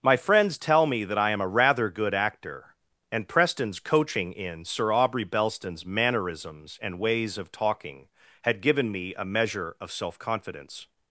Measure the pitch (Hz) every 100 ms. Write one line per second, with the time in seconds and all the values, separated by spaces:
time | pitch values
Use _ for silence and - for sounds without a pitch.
0 | 131 127 - 214 208 151 - 156 156 120
1 | 98 104 104 104 95 107 131 135 110 87
2 | 104 98 104 - 82 67 - _ _ _
3 | _ 113 95 165 175 - 113 90 - 156
4 | 151 110 90 92 92 82 85 - 110 110
5 | 127 123 95 110 110 - 98 82 92 101
6 | 120 120 90 82 85 76 78 - 104 87
7 | 110 113 113 101 90 - 107 104 78 69
8 | 67 _ _ _ 117 107 139 139 117 98
9 | 90 - 95 107 113 104 85 - 87 -
10 | 90 - - 110 - 76 69 - - _
11 | _